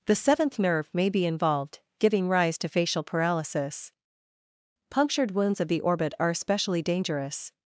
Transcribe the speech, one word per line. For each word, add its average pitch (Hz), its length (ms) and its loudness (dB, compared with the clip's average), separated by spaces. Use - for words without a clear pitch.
The 208 80 4
seventh 294 420 2
nerve 175 360 0
may 180 160 2
be 185 180 0
involved, 156 520 -2
giving 202 280 4
rise 180 320 2
to 165 100 -4
facial 170 360 0
paralysis. 160 880 -2
Punctured 277 440 0
wounds 202 280 0
of 165 80 0
the 165 140 0
orbit 165 360 0
are 170 120 0
especially 185 520 -2
dangerous. 156 680 -4